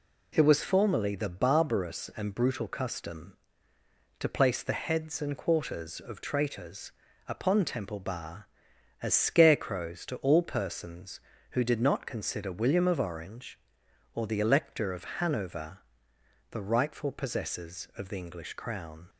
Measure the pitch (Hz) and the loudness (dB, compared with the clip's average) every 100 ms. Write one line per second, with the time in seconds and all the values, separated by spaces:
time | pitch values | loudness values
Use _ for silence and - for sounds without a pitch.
0 | _ _ _ - 147 147 - 190 208 147 | _ _ _ 4 6 6 4 4 4 2
1 | 104 98 104 90 127 151 156 110 87 - | 0 -2 -4 0 4 4 4 2 0 -6
2 | - - 104 98 123 127 110 - 127 - | -10 -6 -4 0 0 0 -6 -4 -4 -4
3 | - 82 82 _ _ _ _ _ _ _ | -8 -8 -12 _ _ _ _ _ _ _
4 | _ _ - - 131 - - 113 - 165 | _ _ -6 4 2 2 -4 -6 -2 -2
5 | 156 - 143 143 - 160 - 87 82 - | -2 -6 -4 -2 2 2 2 -6 -8 -10
6 | - 107 - 143 147 - 85 95 - _ | -10 -10 -2 0 0 -4 -12 -12 -16 _
7 | _ _ - 117 - 208 165 113 98 104 | _ _ -8 0 2 4 2 -2 -4 -4
8 | 95 87 80 92 - _ _ _ _ _ | -4 -4 -6 -10 -14 _ _ _ _ _
9 | 113 - - - 160 147 - 95 85 90 | 0 0 2 8 8 6 0 -4 -4 -8
10 | - 127 135 160 170 120 95 - 87 85 | -10 -2 6 6 4 -2 -2 -4 -10 -10
11 | 92 - _ _ _ 127 117 113 127 - | -12 -16 _ _ _ -2 2 4 4 2
12 | - 113 - 110 95 90 120 175 180 156 | -2 -6 -4 -4 -4 0 2 4 2 2
13 | 95 82 85 117 - - _ _ _ _ | 0 -4 -8 -12 -14 -18 _ _ _ _
14 | _ - 107 104 107 143 - - 101 90 | _ -6 -2 2 4 4 2 -4 -4 -4
15 | - - 175 127 92 82 78 95 _ _ | -8 -4 0 0 -2 -6 -8 -12 _ _
16 | _ _ _ _ _ 113 98 113 147 - | _ _ _ _ _ -8 2 2 2 -2
17 | 143 - 127 110 92 - 85 85 - - | -6 -4 -4 -2 -4 -8 -10 -12 -12 -10
18 | 95 98 87 85 82 - - 104 82 78 | -8 -6 -6 -10 -10 -8 -6 -6 -8 -12
19 | 87 | -16